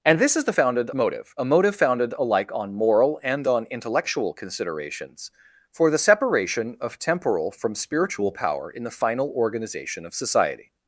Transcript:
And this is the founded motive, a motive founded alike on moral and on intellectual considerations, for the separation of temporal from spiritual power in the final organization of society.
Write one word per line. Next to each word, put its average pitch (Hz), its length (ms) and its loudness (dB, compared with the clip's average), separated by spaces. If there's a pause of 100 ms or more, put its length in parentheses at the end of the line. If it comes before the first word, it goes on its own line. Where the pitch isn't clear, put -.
And 160 140 6
this 262 180 2
is 302 100 -2
the 214 80 0
founded 127 440 2
motive, 95 420 -2
a 127 80 -2
motive 185 300 4
founded 123 420 2
alike 104 340 2
on 101 220 -4
moral 113 500 4
and 135 240 -2
on 120 200 2
intellectual 120 640 -4
considerations, 76 1000 -10 (400)
for 160 200 2
the 151 80 0
separation 123 840 2
of - 180 -8
temporal 113 520 -2
from 107 240 -4
spiritual 147 560 -2
power 78 400 -4
in 120 140 -12
the 117 60 -6
final 123 380 -2
organization 110 760 -4
of 85 80 -16
society. 71 580 0 (160)